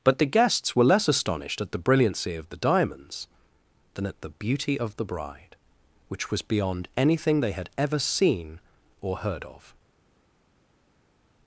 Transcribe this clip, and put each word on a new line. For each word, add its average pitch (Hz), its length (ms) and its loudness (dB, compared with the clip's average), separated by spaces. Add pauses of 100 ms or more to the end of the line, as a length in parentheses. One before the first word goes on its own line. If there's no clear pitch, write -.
But 135 140 4
the 156 80 4
guests - 500 2
were 123 80 6
less 175 240 6
astonished - 540 -2
at 92 100 -4
the - 60 -4
brilliancy 101 580 2
of 80 140 -10
the - 80 -12
diamonds 95 720 -2 (680)
than 98 120 -4
at - 160 -8
the 78 80 -10
beauty 131 500 -4
of 113 160 -4
the 113 100 -4
bride, 76 520 -10 (520)
which - 220 -8
was 104 120 -2
beyond 95 540 -2
anything 151 460 2
they 107 100 0
had 85 240 -8
ever 143 220 -2
seen 87 640 0 (420)
or 92 160 -2
heard 90 260 -4
of. 69 300 -18 (1700)